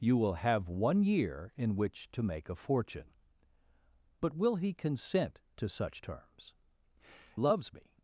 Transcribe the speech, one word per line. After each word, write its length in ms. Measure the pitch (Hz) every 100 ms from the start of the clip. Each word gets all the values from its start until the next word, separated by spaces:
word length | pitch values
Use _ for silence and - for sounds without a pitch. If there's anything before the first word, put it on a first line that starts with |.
You 140 | 113 123
will 160 | 104
have 340 | 87 120 110 87
one 360 | 90 113 196
year 500 | 202 208 95 67 90
in 200 | - 117
which 340 | 98 104 - -
to 100 | -
make 260 | 107 78 -
a 60 |
fortune." 560 | 90 - 131 - - 76 _ _ _ _ _ _ _ _ _ _ _
"But 140 | 165
will 220 | 156 226
he 180 | 202 196
consent 680 | 180 156 139 - 190 143 - _ -
to 120 | 104
such 340 | - 87 -
terms?" 540 | - 82 - _ - _ _ _ _ _ - - -
"Loves 380 | - 139 208 120
me." 240 | - _ _